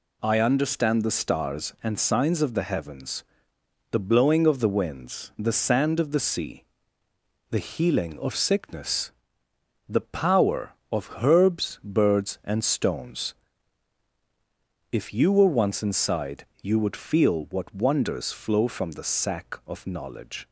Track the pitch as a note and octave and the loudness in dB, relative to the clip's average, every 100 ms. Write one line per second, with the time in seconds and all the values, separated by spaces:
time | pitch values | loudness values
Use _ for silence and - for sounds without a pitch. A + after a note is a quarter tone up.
0 | _ _ A2 A2 A#2 C3+ C#3 - A2 A2+ | _ _ 0 2 4 2 0 2 2 2
1 | A2 - - E2 C#2+ D2 - _ A2+ G#2+ | 0 -2 -2 -2 0 -4 -8 _ -6 -4
2 | - A#2 D3 E3+ C#3+ G#2+ F2+ F#2 D2 C#2 | 0 2 2 0 0 -2 -2 -6 -6 -14
3 | - - _ _ _ _ _ _ _ A2 | -12 -12 _ _ _ _ _ _ _ -4
4 | F#2+ A#2 C#3 D#3+ D#3+ C3+ A2 G2+ E2+ C2+ | 4 4 6 4 4 2 0 0 -2 -6
5 | B1 - - - G#2+ - - B2 D#3 D#3+ | -12 -14 -14 -4 -2 -2 0 2 2 0
6 | D3+ C#3+ - - C#2+ A1 _ _ _ _ | 0 -2 -2 -4 -8 -10 _ _ _ _
7 | _ _ _ _ _ A2 - - E3+ C3 | _ _ _ _ _ -4 -4 -2 2 2
8 | E2+ D2+ C3 - - G3+ - D2+ - - | -2 -6 -6 -4 0 -2 -2 -12 -6 -6
9 | - _ _ _ _ _ _ _ - A2 | -6 _ _ _ _ _ _ _ -2 -2
10 | - - E3+ F#3+ D3 C2+ G#1+ _ _ A2 | -2 -4 2 4 2 0 -8 _ _ -6
11 | - - B2+ E3+ F#3 E3+ - - G#2 G2 | -6 -2 4 6 6 2 -10 -10 -2 2
12 | G#2 G2+ G2+ - - G#2+ - - G2 D2+ | 4 4 0 -10 -4 -2 -2 0 0 0
13 | B2 B2 - - _ _ _ _ _ _ | -8 -10 -10 -12 _ _ _ _ _ _
14 | _ _ _ _ _ _ _ _ _ A2 | _ _ _ _ _ _ _ _ _ -4
15 | - G#2 E3+ G3+ G3 C3 G2+ - G#2+ G2 | -2 2 4 6 4 4 0 0 -2 -2
16 | - E2+ C#2+ C#2+ - _ F#2+ A2 G#2 - | -2 -2 -4 -10 -16 _ 0 0 0 -4
17 | - E3 C3+ E2 D2 F#2+ - F#2+ B2 D3 | -2 4 4 2 -2 -6 -6 0 0 2
18 | G2+ C2 - - - G#2 A#2 - F2 C#2+ | 0 -2 -6 -8 0 2 2 -2 -6 -4
19 | - - G2+ E2 - - - E2+ - F2 | -6 -4 -4 -6 -8 -14 -10 -10 -6 -8
20 | C2+ A1+ A#1 - - | -8 -12 -12 -14 -12